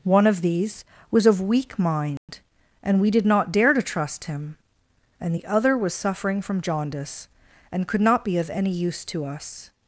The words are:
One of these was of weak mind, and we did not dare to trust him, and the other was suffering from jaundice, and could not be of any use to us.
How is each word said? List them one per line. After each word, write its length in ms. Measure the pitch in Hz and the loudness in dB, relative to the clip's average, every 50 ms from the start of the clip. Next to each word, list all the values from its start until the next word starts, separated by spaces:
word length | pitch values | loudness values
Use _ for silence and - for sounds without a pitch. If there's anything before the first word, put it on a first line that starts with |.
| _ | _
One 220 | 185 185 196 208 | 4 4 6 6
of 160 | 214 208 175 | 6 4 2
these 420 | 165 175 170 170 196 220 - - - _ - - - _ | 0 0 0 0 -2 -4 -6 -14 -20 _ -20 -20 -8 _
was 160 | - 226 196 | 2 6 6
of 140 | 226 208 185 | 6 6 6
weak 360 | 190 196 233 254 254 - - | 2 2 2 0 0 -2 -4
mind, 640 | - 180 170 156 151 147 147 143 - _ - - - _ _ _ _ _ _ _ _ | 0 0 0 0 0 -2 -4 -6 -8 _ -16 -20 -20 _ _ _ _ _ _ _ _
and 180 | - 196 196 196 | -2 0 2 4
we 120 | 196 214 | 4 4
did 140 | 208 226 190 | 2 2 2
not 260 | 214 214 208 165 - | 4 2 2 0 0
dare 220 | 165 202 226 269 294 | 2 4 4 4 4
to 100 | 262 - | 2 0
trust 400 | - - 180 151 139 - - - | -2 -4 -4 -4 -6 -6 -12 -10
him, 320 | - 147 143 151 151 151 _ _ _ _ _ _ _ _ _ _ _ _ _ | -8 -8 -8 -8 -10 -12 _ _ _ _ _ _ _ _ _ _ _ _ _
and 160 | - 170 165 | -6 -4 -4
the 120 | 170 - | -4 -4
other 320 | - 208 220 226 269 269 | 0 0 2 2 2 2
was 160 | 254 208 180 - | 2 0 -4 -4
suffering 480 | - - 202 185 - - 196 196 202 | -2 -4 -4 -4 -2 -4 -4 -4 -4
from 200 | 185 - 196 190 | -4 -4 -4 -4
jaundice, 680 | 165 180 160 151 151 147 151 143 143 - - - - _ _ _ _ _ _ _ _ _ | -2 -2 -4 -2 -4 -4 -6 -8 -10 -10 -12 -16 -18 _ _ _ _ _ _ _ _ _
and 180 | - 185 185 | -4 -4 -2
could 140 | - - 196 | -2 0 2
not 220 | 208 226 240 226 - | 4 2 2 2 0
be 140 | 214 175 | -2 -2
of 120 | 170 165 165 | -2 -2 -2
any 220 | - 196 196 190 | -4 -2 -2 -2
use 320 | 180 175 175 175 170 - - | -2 -2 -2 -4 -4 -6 -12
to 200 | - - 165 143 | -8 -8 -6 -6
us. 460 | 139 139 151 - - - - - - _ _ _ | -6 -8 -10 -12 -14 -16 -16 -20 -20 _ _ _